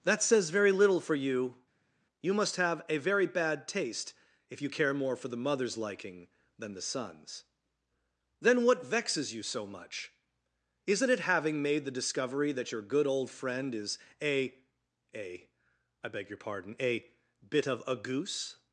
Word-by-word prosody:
"That 210 +4 +4
says 210 -5 +6
very 200 +3 +6
little 195 -2 +6
for 160 0 0
you. 130 -3 -1 0.7
You 185 +4 +1
must 205 -3 +1
have 170 -3 +1
a 155 - +2
very 190 +4 +3
bad 155 -3 -1
taste 200 - -3 0.4
if - - -13
you 140 - -3
care 145 -2 +2
more 135 -2 -1
for 135 - -9
the 120 -2 -7
mother's 125 -3 -1
liking 95 -4 -8 0.3
than 110 -2 -10
the 90 - -12
son's. 95 - -6 1.0
Then 240 +1 +6
what 250 0 +5
vexes 200 - 0
you 110 -2 -9
so 105 0 -4
much? 100 0 -10 0.7
Isn't 255 +7 +4
it 255 - +4
having 155 -4 +2
made 145 +1 +1
the 135 - -5
discovery 135 +3 -1
that 125 -3 -5
your 110 - -5
good 140 +8 +2
old 135 -2 0
friend 130 0 -4
is 105 -2 -4 0.2
a 135 -3 +1 0.6
a 90 0 -11 0.5
I - - -6
beg - - -8
your - - -10
pardon 100 +1 -9
a 120 -4 0 0.4
bit 150 -1 +1
of 125 -4 -2
a 130 - 0
goose? 130 +2 -4
140 Hz, 170 wpm, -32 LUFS, 125-175 Hz, 1.0 s, says